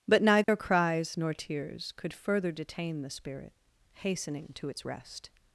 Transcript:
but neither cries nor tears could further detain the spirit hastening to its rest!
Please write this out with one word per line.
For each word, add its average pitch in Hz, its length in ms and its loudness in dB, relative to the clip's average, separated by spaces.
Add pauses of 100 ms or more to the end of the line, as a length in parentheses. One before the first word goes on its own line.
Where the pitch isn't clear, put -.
but 202 160 8
neither 208 340 6
cries 170 600 2
nor 160 160 0
tears - 600 -8
could 160 180 -8
further 196 380 0
detain 160 500 -6
the 135 80 -8
spirit - 440 -12 (400)
hastening 160 600 -4
to 143 160 -6
its - 180 -8
rest! - 460 -12 (240)